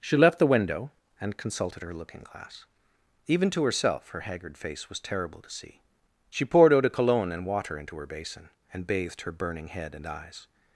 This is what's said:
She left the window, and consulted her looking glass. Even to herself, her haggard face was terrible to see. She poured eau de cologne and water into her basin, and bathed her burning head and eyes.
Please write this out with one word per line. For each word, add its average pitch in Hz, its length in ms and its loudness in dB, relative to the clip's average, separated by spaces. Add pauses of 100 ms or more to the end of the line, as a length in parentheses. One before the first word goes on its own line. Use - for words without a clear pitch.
She - 160 0
left 165 220 8
the 160 80 8
window, 107 440 2 (300)
and 101 160 -6
consulted 95 460 -6
her 85 100 -10
looking 82 280 -12
glass. - 440 -18 (640)
Even 180 240 2
to 170 120 0
herself, 107 460 0
her 85 120 -10
haggard 87 360 -10
face - 320 -10
was - 100 -10
terrible 87 420 -6
to - 80 -20
see. - 320 -16 (500)
She - 120 -4
poured 160 300 8
eau 135 80 6
de 131 80 2
cologne 120 420 2
and 87 140 -8
water 95 320 -6
into 73 200 -12
her 73 100 -10
basin, 80 420 -14 (240)
and 90 140 -8
bathed 92 340 -4
her 87 100 -8
burning 82 360 -8
head 80 260 -10
and 76 140 -14
eyes. 80 400 -14 (280)